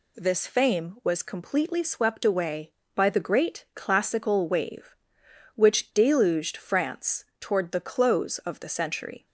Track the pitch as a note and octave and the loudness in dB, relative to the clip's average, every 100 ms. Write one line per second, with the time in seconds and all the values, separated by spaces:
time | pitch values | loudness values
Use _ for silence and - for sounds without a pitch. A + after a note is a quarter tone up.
0 | _ - F3 F3+ - B3 C4 F3+ E3 G#3 | _ -4 -2 -2 -2 2 2 2 -4 -6
1 | F#3 F3 - F3+ - C#4 D#4 F4 D#4+ - | -4 -4 -6 -10 -2 -2 0 -4 -4 -2
2 | A3+ A3 A3 F3+ E3+ D3+ D#3 _ _ - | -2 2 0 2 -2 -6 -10 _ _ 2
3 | G3 F#3+ - G#3+ E4 - _ - - G3 | 2 2 2 2 2 -4 _ -12 0 0
4 | G#3+ A3+ A3 G3+ E3 F3+ - - - _ | 0 -4 0 0 2 -2 -2 -10 -18 _
5 | _ _ _ - - - G#3+ - - - | _ _ _ -20 -18 4 4 4 -2 2
6 | B3 D4 F#3+ D#3+ D#3+ - - F#3 C3+ - | 4 6 4 2 -4 -10 -2 -2 -2 -6
7 | - - - _ - G3 F3 F3+ - - | -6 -6 -10 _ -2 -2 0 -6 -4 0
8 | B3 F3+ - - - - - - D#3+ - | 2 2 0 -6 -8 -8 -10 -6 -4 -6
9 | - - _ | -10 -14 _